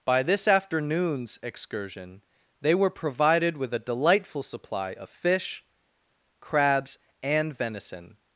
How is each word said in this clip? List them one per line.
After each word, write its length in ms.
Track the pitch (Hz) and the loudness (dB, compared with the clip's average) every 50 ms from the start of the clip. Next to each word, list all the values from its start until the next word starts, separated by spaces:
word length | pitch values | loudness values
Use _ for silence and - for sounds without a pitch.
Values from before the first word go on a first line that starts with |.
| _ | _
By 200 | - 127 131 131 | 2 2 2 2
this 240 | 151 196 196 - | 2 0 2 4
afternoon's 880 | 214 196 196 - - 165 160 151 147 156 170 180 170 147 127 120 113 - - - | 4 4 4 2 0 -4 -2 0 0 0 0 0 0 -2 -4 -4 -6 -8 -8 -8
excursion 760 | 123 - - - _ - 107 101 95 - 98 92 90 92 98 _ _ _ _ _ _ _ _ | -8 -6 -6 -6 _ -6 -6 -6 -8 -10 -12 -14 -14 -16 -20 _ _ _ _ _ _ _ _
they 160 | - 151 170 | 2 2 4
were 160 | 190 196 185 | 4 2 0
provided 640 | - - - 151 123 147 151 156 165 170 170 170 160 | 0 -2 -6 -6 0 4 4 4 4 4 2 0 0
with 140 | 147 131 117 120 | -2 -4 -4 -4
a 60 | 113 | -4
delightful 640 | 110 - 120 123 139 165 190 202 180 - - 147 131 | -4 -4 -2 2 4 4 4 4 2 -4 -8 -6 -6
supply 500 | - - 110 - - 110 98 95 95 98 | -6 -8 -10 -8 -6 -6 -4 -4 -6 -8
of 180 | - 101 - | -10 -14 -16
fish, 520 | - - - 175 185 185 - - - - _ _ _ _ _ _ _ _ _ _ _ _ _ _ _ _ | -14 -2 0 2 2 2 -2 -6 -10 -12 _ _ _ _ _ _ _ _ _ _ _ _ _ _ _ _
crabs, 580 | - - - 147 143 143 139 135 131 - - _ _ _ _ _ | -12 -2 0 2 4 4 2 2 0 -4 -12 _ _ _ _ _
and 320 | - 139 151 156 156 156 139 | -4 -2 0 0 0 -2 -4
venison. 640 | - 123 117 110 101 - - 95 87 87 92 101 _ _ _ _ | -4 -6 -4 -4 -6 -8 -8 -10 -10 -14 -18 -20 _ _ _ _